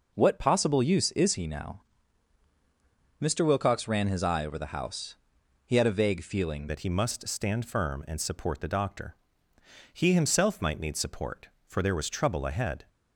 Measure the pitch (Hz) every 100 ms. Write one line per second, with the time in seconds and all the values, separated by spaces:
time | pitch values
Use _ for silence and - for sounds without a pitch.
0 | _ - 151 - 135 185 165 139 127 185
1 | - - 160 - 82 76 - 90 _ _
2 | _ _ _ _ _ _ _ _ _ _
3 | _ _ 151 - 160 139 131 120 - 107
4 | 101 92 90 82 76 73 76 73 62 -
5 | - - _ _ _ _ _ 120 113 98
6 | 107 87 - 101 85 73 73 76 95 87
7 | 120 - - - 104 110 117 113 78 67
8 | - 80 - 90 87 76 80 98 101 -
9 | - - _ _ _ _ _ - - -
10 | 175 180 147 - 208 - 80 69 78 73
11 | - - 60 - - _ _ - 92 87
12 | 76 - 147 82 67 78 110 67 - _
13 | _